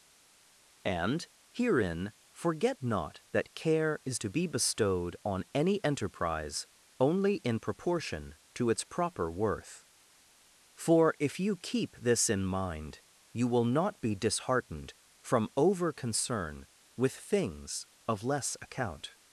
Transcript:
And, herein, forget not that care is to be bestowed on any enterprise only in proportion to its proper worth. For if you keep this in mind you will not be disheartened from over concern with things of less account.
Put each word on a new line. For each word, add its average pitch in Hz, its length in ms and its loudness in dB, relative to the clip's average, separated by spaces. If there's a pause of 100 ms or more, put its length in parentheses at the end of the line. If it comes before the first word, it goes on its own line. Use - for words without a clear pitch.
(840)
And, 101 420 0 (260)
herein, 107 600 2 (200)
forget 170 480 0
not 98 420 -2 (100)
that - 220 0
care 156 500 0
is 127 140 -4
to 104 120 -2
be 170 160 0
bestowed 95 800 0
on 98 200 -2 (100)
any 180 280 2
enterprise 82 840 -2 (320)
only 190 380 4
in 117 220 0
proportion 98 760 -4 (200)
to 120 160 2
its - 140 0
proper 165 460 -2
worth. 92 540 -2 (920)
For 160 440 6
if 143 200 -2
you 190 180 0
keep - 400 -4
this 117 320 2
in 98 160 2
mind 90 560 -4 (320)
you 120 140 0
will 120 180 4
not 156 360 0
be 107 140 0
disheartened 98 800 -2 (260)
from 110 360 2
over 175 340 4
concern 92 760 -4 (300)
with 127 160 2
things 82 760 -4 (180)
of 107 160 0
less 131 400 -2
account. 87 540 -6 (180)